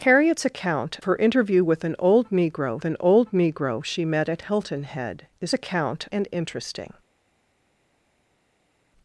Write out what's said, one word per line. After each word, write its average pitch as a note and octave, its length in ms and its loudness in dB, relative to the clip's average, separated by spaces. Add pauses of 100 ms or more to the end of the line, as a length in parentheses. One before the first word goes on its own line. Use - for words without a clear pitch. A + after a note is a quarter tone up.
Harriet's D4 440 4
account D#3+ 580 -4
her F#3 120 2
interview G#3+ 480 2
with D#3+ 180 2
an E3 160 -4
old G#3 320 4
negro D#3 520 0
an D#3+ 160 -4
old G#3+ 320 4
negro D3+ 540 0
she - 200 -4
met D#3 220 0
at E3 160 -4
Hilton G3 420 -4
Head, B2 420 -10 (120)
is F3+ 140 -4
account D#3+ 600 -4
and G3+ 180 -4
interesting. - 640 -8 (2000)